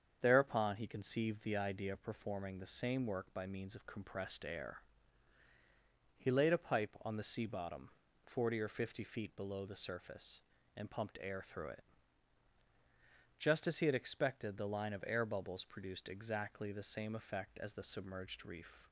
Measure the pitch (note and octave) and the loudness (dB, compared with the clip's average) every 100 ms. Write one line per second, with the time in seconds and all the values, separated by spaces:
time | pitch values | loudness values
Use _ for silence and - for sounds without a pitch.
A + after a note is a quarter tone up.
0 | _ _ B2 C3 C#3 A#2 G#2+ G2+ - G#2+ | _ _ 8 8 8 4 2 0 -4 -4
1 | - A#2 A2 G#2+ A2 G2+ G2+ G2 G2 G2 | -2 2 2 0 0 0 0 0 -2 -2
2 | - G#2+ G#2+ G2+ G2 F#2 F#2 - B2 C3 | -6 -6 -4 -4 -4 -6 -4 0 2 2
3 | A#2+ F#2 - G2 F#2+ F#2+ F#2+ - - G#2+ | 2 0 -2 -6 -4 -4 -4 -8 -8 -8
4 | F#2 G2 F#2+ - D2 D#2+ B1 - - - | -4 -4 0 0 0 -4 -4 -8 -18 -20
5 | - - - - - - - - _ _ | -20 -20 -20 -20 -20 -20 -20 -20 _ _
6 | _ - C3 B2+ D#3 E3+ - A#2 G#2+ - | _ 0 4 6 6 4 4 2 2 -4
7 | A2 G#2+ G#2 - A2 F#2+ E2+ D2+ C2 - | -4 0 0 0 0 -2 -4 -6 -10 -18
8 | _ _ - - A#2 A2+ G#2+ - A#2 - | _ _ -6 0 2 2 0 -2 -4 -4
9 | G2+ - G#2 - G2 G2 G2 G2 - F2+ | -6 -4 -4 -4 -4 -4 -4 -6 -6 -6
10 | - - - - _ _ _ - G#2 - | -8 -8 -8 -8 _ _ _ -8 -4 -2
11 | G#2 - F#2+ F#2+ - - D2 - _ - | -2 -4 -4 -4 -6 -6 -6 -8 _ -20
12 | _ _ _ _ - - - _ - - | _ _ _ _ -20 -20 -20 _ -20 -20
13 | - - - _ D3+ D#3 - D3+ D#3 B2+ | -20 -20 -20 _ 4 6 4 4 4 4
14 | - - C#3 - G#2+ G2 G#2 G#2 G#2+ G2+ | 0 2 0 2 -6 -2 -2 0 0 -2
15 | - A#2 A2 G#2 F2+ F2+ - - G2 F#2 | 0 2 2 0 -2 -6 -6 -8 -6 -6
16 | - G2 A2 G#2+ G#2 - G#2 G2+ G2 - | -6 -6 -2 0 -2 -4 -4 -2 -4 -2
17 | G#2+ A2 - G2 F#2+ - G#2 - - - | -2 -4 -4 -4 -4 -8 -6 -4 -4 -4
18 | F#2+ F#2+ F#2 - G2+ F2 E2+ - - | -4 -6 -6 -8 -8 -10 -12 -18 -20